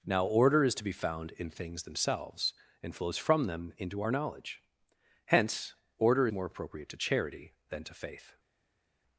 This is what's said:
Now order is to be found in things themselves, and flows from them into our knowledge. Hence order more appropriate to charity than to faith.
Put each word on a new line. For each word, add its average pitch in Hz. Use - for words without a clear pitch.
Now 92
order 127
is 127
to -
be 101
found 80
in 85
things 85
themselves, -
and 90
flows 87
from 156
them 85
into 98
our 107
knowledge. 127
Hence -
order 127
more 95
appropriate 78
to -
charity -
than 78
to -
faith. -